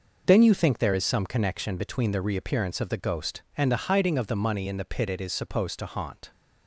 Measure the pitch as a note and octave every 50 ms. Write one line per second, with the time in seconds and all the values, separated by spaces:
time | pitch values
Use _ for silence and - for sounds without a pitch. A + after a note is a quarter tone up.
0 | _ _ _ _ _ - F#3 A3 A#3 A3+ G3+ - - D3 B2 - B2 G#2 G2 F#2+
1 | - - - A2 F#2+ - - A#2 G#2 F#2+ - - - - F#2+ F2+ F#2+ - - -
2 | A#2+ G#2+ G2 G2 F#2 G#2 G2+ F#2+ - - - A#2+ G2+ F2+ - - A2+ F#2 - F#2+
3 | - G#2 F2 D#2+ E2+ - - - _ _ _ - C#3+ C3 B2 A2 - - F#3+ G3
4 | F3+ F#3 D#3+ C3+ A2+ - A#2+ G2+ G#2 A2+ G#2+ G2+ F#2+ F#2+ G2 G2 F#2+ _ - -
5 | A#2+ F#2+ F#2 F2+ F#2+ F#2 - - A2+ - - A#2 F#2+ F2 - - G2+ - - G#2
6 | E2+ C#2+ - _ - - _ _ _ _ _ _ _